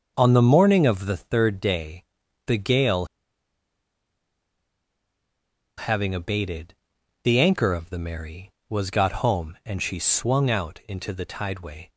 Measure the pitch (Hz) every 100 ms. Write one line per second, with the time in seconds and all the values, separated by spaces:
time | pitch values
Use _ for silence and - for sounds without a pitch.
0 | _ - 123 123 120 147 202 196 143 95
1 | 98 95 _ 120 113 95 104 87 78 85
2 | _ _ _ _ - 113 98 127 131 92
3 | 90 _ _ _ _ _ _ _ _ _
4 | _ _ _ _ _ _ _ _ _ _
5 | _ _ _ _ _ _ _ - - 107
6 | 101 92 85 104 95 82 80 _ _ _
7 | _ _ 120 120 170 185 101 87 82 87
8 | 85 80 80 85 95 _ _ 104 95 107
9 | 95 - 123 95 80 87 - 95 - 90
10 | - - 117 135 139 107 82 - - 95
11 | - 92 90 - 101 95 85 78 85